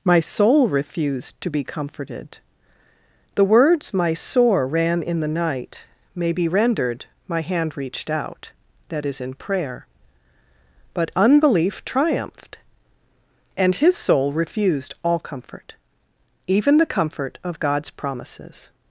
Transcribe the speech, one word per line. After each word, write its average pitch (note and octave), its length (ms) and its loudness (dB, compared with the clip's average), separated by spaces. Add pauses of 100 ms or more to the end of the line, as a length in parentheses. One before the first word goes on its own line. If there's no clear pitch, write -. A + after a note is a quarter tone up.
"My F3 160 6
soul A#3 480 4
refused C#3+ 720 -4
to - 80 -4
be C#3+ 140 -2
comforted." - 760 -10 (960)
The G3+ 80 4
words, B3+ 500 4
"my F3 200 0
sore G3+ 540 2
ran E3 360 0
in E3+ 160 -2
the D#3 80 -2
night," D#3 580 -4 (300)
may E3+ 180 -2
be E3+ 140 0
rendered, D#3+ 580 0 (220)
"my E3 140 -2
hand E3 360 -4
reached C3+ 320 -8
out" D3+ 420 -6 (380)
that D3+ 160 -6
is C#3 160 -4
in C3 140 -6
prayer. C#3 500 -6 (1080)
But E3 220 -2
unbelief A3+ 680 4
triumphed, B3+ 720 -2 (1000)
and F#3 200 2
his F4 200 4
soul C#3+ 380 2
refused E3 680 -2
all E3+ 160 0
comfort - 560 -14 (720)
even G#3+ 300 4
the D#4+ 80 4
comfort D#3 580 -4
of F3 160 -8
God's C#3+ 300 -2
promises. - 840 -10 (180)